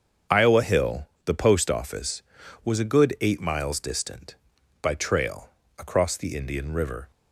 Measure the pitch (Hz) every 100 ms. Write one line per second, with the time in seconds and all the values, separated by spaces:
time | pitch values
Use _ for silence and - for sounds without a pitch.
0 | _ _ _ 101 117 113 - 82 64 64
1 | - _ - 82 117 98 - 60 60 50
2 | - - _ _ - - 117 110 110 139
3 | 143 - 107 101 85 76 71 73 65 62
4 | - - - - _ _ _ _ 78 76
5 | - 87 62 50 - _ _ - - 95
6 | 85 - - 76 67 69 71 80 73 60
7 | - _ _